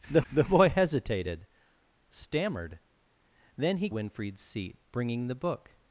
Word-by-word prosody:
The 160 +3 +6
the 150 +3 +5
boy 190 +1 +8
hesitated, 110 - 0 0.6
stammered; 85 0 -4 0.8
then 170 +8 +1
he 210 +2 -1
Winfried's 105 - -6
seat, 100 -5 -5
bringing 120 0 -2
the 125 - -4
book. 170 +5 -5
125 Hz, 120 wpm, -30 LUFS, 100-165 Hz, 0.8 s, boy